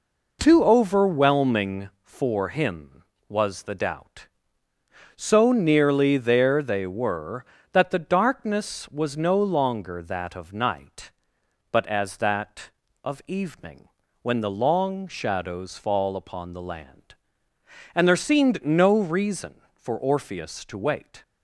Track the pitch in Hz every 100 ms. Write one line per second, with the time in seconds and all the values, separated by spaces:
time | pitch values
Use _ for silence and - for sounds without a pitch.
0 | _ _ _ _ 302 330 190 240 202 196
1 | 196 147 139 143 135 107 98 95 98 _
2 | _ - 135 104 92 135 139 82 71 69
3 | _ _ _ 104 104 90 - 95 95 76
4 | - - - _ _ _ _ _ _ -
5 | - - - 214 233 247 160 151 143 143
6 | 139 139 117 120 131 147 135 98 92 98
7 | 120 85 78 120 - _ _ 190 180 180
8 | 151 180 233 262 220 208 - - - 139
9 | 156 143 170 196 208 160 131 113 90 87
10 | 85 92 87 92 82 101 120 78 69 -
11 | - _ _ _ _ _ _ 117 - 104
12 | 98 - 107 101 104 - - _ _ _
13 | - 135 - 190 185 - 82 69 _ _
14 | _ _ 120 120 104 98 131 175 190 190
15 | 190 - 113 95 90 87 92 - 107 101
16 | 98 95 - 90 87 90 90 82 71 -
17 | _ - _ _ _ _ _ - - 175
18 | 175 180 - 294 269 208 143 165 190 220
19 | 180 175 208 190 78 - _ _ - 113
20 | 135 143 - 92 78 - - 104 139 139
21 | - - _ _